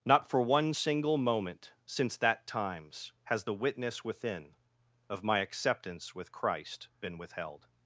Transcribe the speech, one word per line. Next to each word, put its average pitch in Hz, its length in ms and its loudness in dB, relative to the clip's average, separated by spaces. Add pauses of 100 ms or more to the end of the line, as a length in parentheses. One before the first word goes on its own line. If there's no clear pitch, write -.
Not 139 240 6
for 131 140 2
one 147 320 4
single 151 460 0
moment 110 560 0 (120)
since - 320 -2
that 113 300 2
times 90 640 -6 (140)
has 110 200 -2
the 107 120 -4
witness 123 500 -4
within 95 500 -6 (540)
of 98 140 -8
my 107 160 4
acceptance 95 760 -2
with 90 160 -10
Christ - 580 -4 (120)
been 87 160 -8
withheld. 82 500 -10 (200)